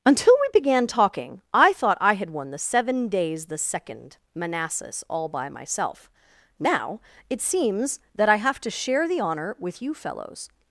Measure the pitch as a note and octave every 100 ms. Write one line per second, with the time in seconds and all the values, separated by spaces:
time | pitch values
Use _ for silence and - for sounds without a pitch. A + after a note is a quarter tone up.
0 | B3+ C#4 - C5 C#5 - C#4 B3+ A#3+ A#3
1 | G3 - B2 - _ A3 F4 G4 A3+ F3+
2 | G3 G#3 F3 D#3 C#3 C#3 - A#3+ A#3+ C4
3 | A#3 F#3+ E3 D#3+ D#3+ D#3 - F3 - A2+
4 | A#2+ - _ D#3+ E3+ E3+ D#3+ - - -
5 | - E3 D#3+ D3 C#3 B2+ B2+ - D#3 -
6 | - _ _ _ _ _ D#4 E4+ - G#3+
7 | _ - _ B3+ - F#4 B3 G3 C4+ -
8 | _ - G#3+ G#3+ B3+ C4+ A#3 - - C4+
9 | E4 F4 F#3+ D#3 E3+ A#3 F3 - C4 D#4
10 | - A1 - - - _ _